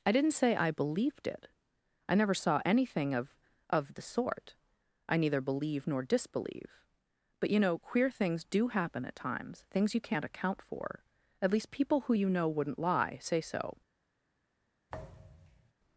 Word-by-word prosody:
"I 200 - +6
didn't 285 +7 +5
say 255 -6 +4
I 165 - +3
believed 180 - -1
it. - - -6 0.6
I 175 - +4
never 205 -1 +5
saw 180 - +2
anything 180 - +3
of 125 +2 -3 0.3
of 155 -5 +1
the - - -12
sort. 240 +1 -4 0.5
I - - +2
neither 150 -4 +2
believe 140 +1 -2
nor 135 -5 0
disbelieve. 245 - -3 0.5
But - - 0
you 205 - +5
know 185 -5 +4
queer 245 +8 +2
things 175 -9 -1
do 210 +8 +2
happen 175 - -2
at - - -11
times - - -7
things 200 +2 +2
you 235 - +1
can't 225 - -2
account 185 +1 -3
for. - - -9 0.4
At 190 -1 +2
least, 215 0 +1
people 285 +1 +2
who 240 - +2
you 200 -4 +3
know 175 -3 +2
wouldn't 145 -2 -2
lie 180 +2 +2
say 165 -2 0
so. - - -6
185 Hz, 160 wpm, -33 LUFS, 155-230 Hz, 0.6 s, I